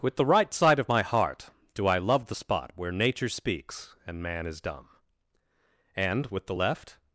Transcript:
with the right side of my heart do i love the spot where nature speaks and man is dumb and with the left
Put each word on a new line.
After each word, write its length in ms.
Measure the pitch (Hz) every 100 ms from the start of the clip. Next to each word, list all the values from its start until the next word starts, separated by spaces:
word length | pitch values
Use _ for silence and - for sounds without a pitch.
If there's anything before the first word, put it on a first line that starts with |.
with 140 | 127
the 100 | -
right 260 | 139 196 208
side 280 | - 165 143
of 100 | 127
my 160 | 117
heart 460 | 95 117 82 65 - _ _
do 120 | - 98
i 120 | 90
love 280 | 95 135 113
the 80 |
spot 380 | - - 90 62
where 160 | - 87
nature 380 | 90 120 - 123
speaks 640 | - 127 82 - - - _
and 160 | - 85
man 240 | 87 85
is 160 | 82 78
dumb 280 | - 71 - _ _ _ _ _ _ _ _ _ _
and 320 | - 95 107 120
with 180 | 95
the 100 | -
left 440 | 92 95 165 - - _